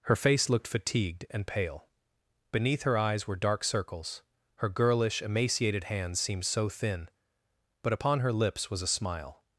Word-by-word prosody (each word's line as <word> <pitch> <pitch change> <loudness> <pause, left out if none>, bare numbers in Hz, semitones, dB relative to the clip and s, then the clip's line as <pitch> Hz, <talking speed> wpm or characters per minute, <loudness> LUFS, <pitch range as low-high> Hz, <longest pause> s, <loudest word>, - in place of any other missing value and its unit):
Her - - +4
face 140 -1 +5
looked 120 -3 +2
fatigued 100 -5 -1
and 100 -2 -5
pale. - - -3 0.7
Beneath 130 +7 +1
her 130 -5 +3
eyes 105 -1 0
were 100 - -3
dark 105 +2 0
circles, 90 -6 -2 0.3
her 115 - -1
girlish, 115 +1 +3
emaciated 110 -2 +1
hands 95 -4 -2
seemed 95 -4 -1
so 105 +3 +1
thin, 95 -5 -4 0.7
but - - +1
upon 145 0 +2
her 125 -1 +2
lips 110 -3 0
was 95 -3 -3
a 90 - -4
smile. 85 -5 -2
105 Hz, 165 wpm, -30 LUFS, 95-115 Hz, 0.7 s, face